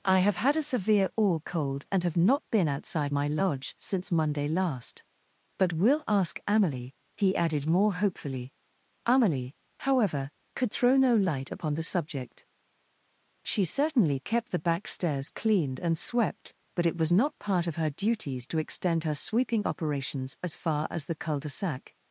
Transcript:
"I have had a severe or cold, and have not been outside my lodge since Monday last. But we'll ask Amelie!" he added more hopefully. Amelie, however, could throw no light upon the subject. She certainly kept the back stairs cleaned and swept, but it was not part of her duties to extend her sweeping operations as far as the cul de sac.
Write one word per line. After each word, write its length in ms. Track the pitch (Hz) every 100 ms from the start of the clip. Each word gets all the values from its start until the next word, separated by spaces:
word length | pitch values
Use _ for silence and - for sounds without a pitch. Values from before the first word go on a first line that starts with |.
"I 160 | - 190
have 180 | 190 196
had 180 | 233
a 80 | 311
severe 480 | 285 240 190 208 190
or 260 | - 208 165
cold, 440 | - 165 139 139 -
and 120 | 185
have 140 | 175 165
not 240 | 180 285 _
been 180 | 220 160
outside 460 | 143 - 160 143
my 180 | 143 147
lodge 460 | 151 190 135 - -
since 320 | - 185 -
Monday 360 | 165 151 143 147
last. 560 | 170 185 127 - - _ _ _ _ _ -
But 160 | 180
we'll 300 | 160 208 302 -
ask 320 | 202 180 - -
Amelie!" 460 | 214 180 131 123 _ _
he 200 | - 196
added 300 | 180 170 151
more 280 | 143 175 208
hopefully. 580 | 170 202 - 143 131 123 _ _ _ _ _ -
Amelie, 480 | 262 220 135 123 _ _ _
however, 500 | 277 262 202 143 135 _ _
could 180 | - 247
throw 260 | - 247 269
no 180 | 262
light 360 | 233 190 135 139
upon 220 | - 156
the 80 | 147
subject. 600 | 160 180 156 135 127 - _ _ _ _ _ _ _ _ _ _
She 200 | - -
certainly 540 | 180 - 311 269 160 135
kept 320 | - 233 -
the 80 | 165
back 300 | 170 165 -
stairs 420 | - 170 139 139
cleaned 480 | - 220 208 139 131
and 180 | 170 165
swept, 580 | - 240 185 - - _ _
but 120 | - 165
it 120 | 165
was 140 | 160
not 260 | 175 285 _
part 300 | - 185 170
of 80 | 165
her 140 | 156
duties 580 | 143 208 226 143 127 -
to 100 | 160
extend 460 | 151 - 180 165
her 100 | 156
sweeping 520 | 151 - 226 254 226 185
operations 720 | 160 156 143 - 135 131 -
as 140 | 170 -
far 320 | 170 151 151
as 140 | -
the 120 | - 165
cul 220 | - 143
de 120 | 143
sac. 440 | - 185 135 - _ _